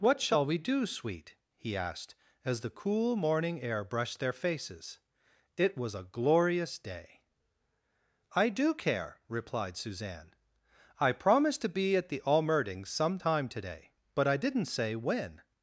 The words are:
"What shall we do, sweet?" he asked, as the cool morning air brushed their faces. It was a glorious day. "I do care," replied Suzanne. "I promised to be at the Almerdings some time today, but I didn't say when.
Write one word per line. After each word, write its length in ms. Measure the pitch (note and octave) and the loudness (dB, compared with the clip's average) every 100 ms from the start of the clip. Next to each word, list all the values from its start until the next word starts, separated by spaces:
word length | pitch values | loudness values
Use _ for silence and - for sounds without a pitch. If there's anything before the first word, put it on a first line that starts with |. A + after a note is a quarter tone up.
"What 180 | G#3 C#4 | 4 4
shall 280 | - D#3 C#3 | 4 4 4
we 100 | E3 | 0
do, 300 | E3 C4+ A#3+ | 0 -2 -2
sweet?" 480 | - A2+ F2 - _ _ | -4 -6 -8 -12 _ _
he 220 | _ A#2 F#2+ | _ -4 -2
asked, 380 | F2 D#2+ - - _ _ | -2 -6 -14 -18 _ _
as 180 | B2+ A#2+ | -4 -4
the 100 | A2 | -6
cool 440 | - G3+ G#3 A#3 | -6 -2 0 0
morning 460 | A#3 D#3 D#3 E3+ E3+ | 0 2 2 0 -4
air 220 | B2 A2 | -2 -2
brushed 360 | G2 A#2+ A#2+ - | -2 -2 -2 -2
their 140 | C3 | -4
faces. 640 | - F3+ D#3+ - F2 - - _ _ _ _ _ - | -2 -2 -2 -6 -12 -14 -18 _ _ _ _ _ 0
It 200 | F#3+ C3+ | 0 2
was 160 | A#2+ | -4
a 160 | G2+ F2+ | -4 -8
glorious 680 | A#2+ B2+ E3 F3 F3 E3+ - | 0 4 6 4 0 -4 -8
day. 420 | G#2+ F2 E2 - _ _ _ _ _ _ _ _ _ _ _ | -10 -12 -14 -20 _ _ _ _ _ _ _ _ _ _ _
"I 180 | F3+ A#3 | 0 0
do 240 | G3 D4+ | 2 0
care," 460 | D#4+ E3 G#2 D#2 - _ | 0 -2 -2 -4 -12 _
replied 500 | A2+ - A#2+ F#2+ F2+ | -6 -4 -4 -4 -6
Suzanne. 560 | A2+ F#2 G#2 E2+ E2 _ _ _ _ _ - - | -10 -8 -8 -10 -16 _ _ _ _ _ -20 0
"I 120 | C3+ | 0
promised 500 | B2 F#3+ B3 D4+ - | 4 4 6 4 0
to 80 | G#3 | -2
be 260 | F#3 F#3+ | 0 2
at 140 | F#3+ F3 | 2 0
the 100 | C#3 | -4
Almerdings 640 | C#3 D#3 D#3 D#3 G#2 F#2 F#2+ | 2 2 4 2 0 -6 -6
some 300 | - D#3 F#3 | -2 0 0
time 320 | E3 D#3 C3 | 0 0 -2
today, 420 | A2+ F#2 D#2 - _ _ | -6 -8 -10 -16 _ _
but 140 | - C#3 | 0 2
I 80 | C#3 | 2
didn't 300 | C4 C4 D#3 | 2 0 -2
say 280 | - A2 | -2 -2
when. 460 | A2+ B2 A#3+ F#2+ D#2 _ _ | -2 -2 -2 -4 -12 _ _